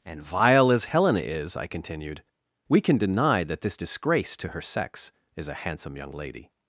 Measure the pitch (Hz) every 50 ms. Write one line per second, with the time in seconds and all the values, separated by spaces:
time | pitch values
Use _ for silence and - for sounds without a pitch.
0 | _ 82 80 78 76 73 87 92 110 123 131 135 131 127 123 117 - - - 160
1 | 190 185 120 90 62 64 78 80 73 80 - - - - - 85 80 - 82 76
2 | 76 76 78 - _ _ _ _ _ _ _ _ _ _ 139 208 - - 151 117
3 | 107 95 95 107 139 156 123 92 85 76 80 - - 104 - - 90 - - -
4 | - 147 170 135 92 - - - - 113 - 85 - - - - 95 - - -
5 | - - _ _ _ _ _ 82 80 73 71 - - 90 80 73 - - 69 69
6 | 71 71 69 73 73 67 58 60 - _ _ _ _